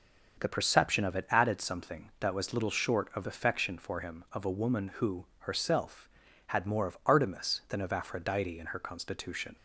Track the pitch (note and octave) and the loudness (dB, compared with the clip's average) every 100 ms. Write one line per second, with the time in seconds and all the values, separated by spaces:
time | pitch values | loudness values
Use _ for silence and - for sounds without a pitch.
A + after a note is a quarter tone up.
0 | _ - - - - - - - - - | _ -20 -20 -6 -2 0 4 4 4 2
1 | G2 F#2 - A#2 A#2+ G2+ - F2+ - D#2+ | 0 -2 4 4 6 2 -4 -6 -8 -12
2 | - - G#2 F#2+ F#2+ A#2+ A2 - - A2 | -12 -4 -2 -2 -2 0 0 0 2 2
3 | - - G2 - A#2+ - - E2+ - F2 | 0 -6 -6 0 0 2 -4 -4 -6 -6
4 | F2 E2 - G#2+ G2 F#2+ A#2 A#2 G2 - | -6 -10 -10 -4 -2 0 2 2 0 -2
5 | A2+ F2+ - - - - - D#3 - - | -2 -2 -10 -10 -4 -2 2 0 0 -14
6 | - - - - - G#2+ F#2 G#2+ F#2 - | -20 -20 -20 -20 -2 -2 0 0 0 0
7 | - D3 A#2 E2 - - - G2+ F#2 F#2+ | 6 6 6 -2 -4 -4 -4 -4 0 -2
8 | - F#2 F2 G2 F#2 E2 D#2+ F#2 - E2+ | -2 -4 0 0 0 -6 -8 -8 -8 -10
9 | - F#2+ - E2+ - D2+ | -8 -8 -6 -8 -8 -10